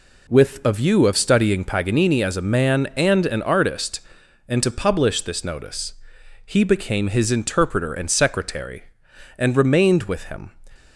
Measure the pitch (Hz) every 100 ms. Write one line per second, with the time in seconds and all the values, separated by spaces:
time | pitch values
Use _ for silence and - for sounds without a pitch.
0 | _ _ - 123 135 - 120 104 147 214
1 | 107 101 - 120 110 95 90 98 90 120
2 | 185 135 95 92 95 120 135 135 135 -
3 | 180 196 175 110 107 185 120 - - -
4 | - - _ _ - 123 120 - 196 190
5 | 123 - - - 92 76 - - - -
6 | - - - - - 196 196 196 - 104
7 | 101 117 113 120 110 - 165 95 82 80
8 | 85 - 139 - - 76 64 64 - _
9 | _ - - - 123 127 135 151 190 180
10 | - 90 - - - - - - -